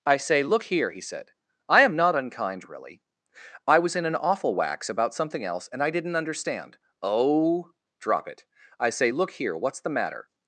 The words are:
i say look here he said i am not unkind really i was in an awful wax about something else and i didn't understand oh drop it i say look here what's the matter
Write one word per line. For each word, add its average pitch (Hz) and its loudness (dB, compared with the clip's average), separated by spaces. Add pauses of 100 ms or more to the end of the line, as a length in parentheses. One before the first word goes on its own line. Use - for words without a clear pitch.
i 143 6
say 143 2
look 196 2
here 135 0
he 90 -12
said - -12 (380)
i 196 8
am 196 4
not 170 4
unkind 98 -4
really 67 -16 (640)
i 156 6
was 175 0
in 170 -2
an 160 -2
awful 156 0
wax 76 -2
about 113 -2
something 151 -4
else 87 -6
and 131 -4
i 156 0
didn't 170 -4
understand 156 -6 (260)
oh 151 2 (280)
drop 92 -2
it - -18 (320)
i 120 0
say 117 0
look 143 -2
here 98 -4
what's 117 -4
the 165 -6
matter 98 -4 (200)